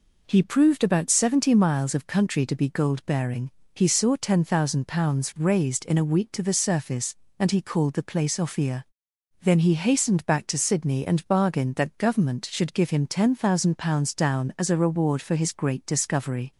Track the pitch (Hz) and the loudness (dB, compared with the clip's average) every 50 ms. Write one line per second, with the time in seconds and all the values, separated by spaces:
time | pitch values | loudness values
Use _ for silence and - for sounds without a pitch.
0 | _ _ _ _ _ - - 196 175 - - 269 294 311 294 - - 185 190 165 | _ _ _ _ _ 2 2 2 2 2 2 4 4 4 4 2 0 2 2 0
1 | 170 - - - 226 233 262 285 - 277 247 208 190 170 147 135 135 135 - 143 | 0 0 0 2 2 2 2 2 2 4 4 6 4 4 2 0 0 0 -2 -4
2 | - - - 196 208 185 - 151 135 - 143 135 143 139 _ - 151 143 139 135 | -4 -2 0 0 0 2 0 -2 0 -2 0 -2 -2 -2 _ 0 0 0 0 -2
3 | _ - 147 135 127 123 123 120 127 135 _ - - _ _ - 190 165 - - | _ -4 -2 -2 -2 -4 -4 -6 -6 -8 _ -20 -20 _ _ 0 0 2 2 2
4 | 214 233 277 - - - 202 175 165 - 185 165 151 143 - 139 131 - - 170 | 2 0 0 0 0 0 2 2 2 2 0 0 0 0 -2 -4 -4 -2 -2 -2
5 | 165 156 143 135 131 - - 156 156 185 202 196 156 131 127 - - - 160 160 | 0 0 0 -2 -4 -6 -6 -2 0 0 2 2 0 -2 -4 -6 -4 -2 0 0
6 | 160 151 151 175 214 _ - - 175 196 190 - - 214 180 151 - - 131 123 | 0 2 0 0 0 _ -6 -6 -4 -2 -2 -2 0 0 -2 -2 -2 -4 -6 -6
7 | - - - - - - _ _ 202 180 196 190 - - - 170 151 143 139 - | -6 -8 -10 -14 -20 -20 _ _ 0 0 0 -2 -2 -2 -2 0 0 0 0 -4
8 | - - - 180 151 147 - - 175 147 - - 147 135 127 127 - _ _ _ | -6 -4 -2 -2 -2 -2 -2 -4 -4 -4 -2 -2 -2 -2 -2 -6 -10 _ _ _
9 | _ _ _ _ _ _ _ _ - 180 175 165 160 175 170 156 170 233 277 269 | _ _ _ _ _ _ _ _ 2 2 4 4 4 4 2 2 2 0 0 2
10 | - - 196 160 - - 156 147 - - - 147 - - 208 165 - 147 135 135 | 2 0 0 0 2 0 0 0 0 -6 -6 -4 -2 -2 -2 -2 0 -2 -2 -2
11 | - - 180 156 - _ 196 190 196 190 160 147 131 131 131 - 147 160 _ _ | 0 0 -2 -2 0 _ 0 2 2 0 0 -2 -2 -2 -2 -2 -4 -4 _ _
12 | 202 226 233 226 170 131 123 120 - - - - 180 151 _ - 180 - 160 147 | -2 0 0 2 0 0 -2 -4 -8 -10 -4 -4 -4 -2 _ -2 -2 0 0 -2
13 | 143 - - 185 208 240 254 - - 202 185 175 - 175 160 - - 165 156 147 | -2 -2 0 0 2 2 2 2 0 0 0 2 2 0 0 0 -2 -2 0 0
14 | 147 - - - 165 143 135 131 127 135 - - 185 165 175 160 170 165 165 170 | 0 -2 -2 -2 0 0 0 -2 -4 -4 -4 -6 -2 -2 0 2 2 0 0 0
15 | 160 151 143 135 - - 175 156 160 156 - - - 139 131 127 _ - 156 139 | 0 0 0 -2 -2 -2 -2 -2 -2 -4 -4 -4 -2 -2 -2 -4 _ -4 -4 -4
16 | - - - 139 - 135 127 123 123 135 _ | -2 -2 -2 -4 -2 -4 -6 -6 -8 -8 _